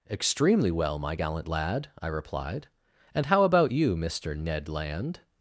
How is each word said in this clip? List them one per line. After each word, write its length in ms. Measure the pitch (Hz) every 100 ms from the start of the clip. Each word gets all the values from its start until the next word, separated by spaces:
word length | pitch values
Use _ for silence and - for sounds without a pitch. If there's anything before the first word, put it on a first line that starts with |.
| -
"Extremely 600 | 101 - - 156 220 104
well, 260 | 82 78 73
my 180 | 73
gallant 360 | 80 80 80 80
lad," 400 | 80 80 120 147 -
I 60 | 82
replied. 640 | 78 - 71 69 127 - _ _ _ _
"And 120 | -
how 180 | 143 196
about 300 | 190 175 156
you, 260 | 131 147 82
Mister 380 | 82 - 85
Ned 340 | 76 80 78 73
Land?" 520 | 78 76 78 143 175 _ _